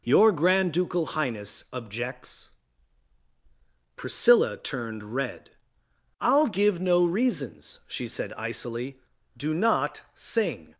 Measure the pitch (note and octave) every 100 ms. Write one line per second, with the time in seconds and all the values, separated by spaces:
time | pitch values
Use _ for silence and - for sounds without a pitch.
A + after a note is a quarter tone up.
0 | A#2 D3 A3 D#3 F3 F#3+ F#3 D#3+ F3+ D#3
1 | D#3 D#3 C#3 A2 G#2 - - B2+ A2 G#2+
2 | B2 C3 - - - _ _ _ _ _
3 | _ _ _ _ _ _ _ _ _ -
4 | B2 - - A#3+ A2 G#2 - C3 A2+ A2
5 | G#2 B2 B2+ E2+ - _ _ _ _ _
6 | _ _ G#3+ C#4 D4 F3 G#3 E3+ F#3 F3
7 | F3 F#3+ B3+ D#3+ B2 D#2 - - _ -
8 | A#2+ - G#2 G#2 A2+ A2+ B2 A#2 C3 -
9 | _ _ _ - D3 D#3 A3+ D#3 C#3+ -
10 | - - - - G3+ G2+ D#2